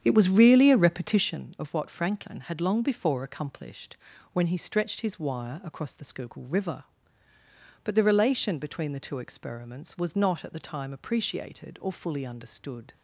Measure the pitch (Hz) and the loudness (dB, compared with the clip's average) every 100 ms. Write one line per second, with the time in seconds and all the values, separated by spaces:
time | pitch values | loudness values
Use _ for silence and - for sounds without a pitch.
0 | 233 220 185 190 233 254 277 254 170 - | 6 4 6 8 10 10 8 8 6 2
1 | - 208 - 151 131 - 151 156 143 - | 0 2 2 -4 -10 -10 -4 -4 -4 -4
2 | 175 202 - 117 127 160 175 220 240 240 | -4 -4 -8 -14 -8 -2 0 0 0 0
3 | 165 131 135 - 143 - - - - - | 0 0 -4 -6 -8 -8 -16 -14 -18 -20
4 | - - - 180 175 175 - 208 214 - | -20 -20 -6 0 0 0 0 -2 -2 -4
5 | 220 - 147 127 120 139 175 - 151 - | -6 -4 -4 -2 -6 -8 -10 -8 -8 -8
6 | 139 - 120 - 127 180 185 123 - _ | -12 -10 -10 -10 -2 -2 -2 -8 -12 _
7 | _ _ _ _ _ _ - _ - 202 | _ _ _ _ _ _ -20 _ 0 2
8 | 208 208 233 262 - 151 147 - 151 139 | 4 4 4 2 -2 -4 -6 -4 -4 -4
9 | - 135 120 - 131 120 120 127 165 - | -6 -8 -8 -12 -10 -10 -12 -14 -14 -6
10 | 175 202 202 170 - 160 - 147 135 139 | -2 0 0 0 -6 -12 -10 -8 -8 -10
11 | - 233 - - - - - - 190 180 | -4 -2 -2 -6 -8 -12 -14 -8 -8 -6
12 | 170 143 127 120 - - 143 120 120 _ | -6 -4 -6 -10 -14 -12 -10 -12 -14 _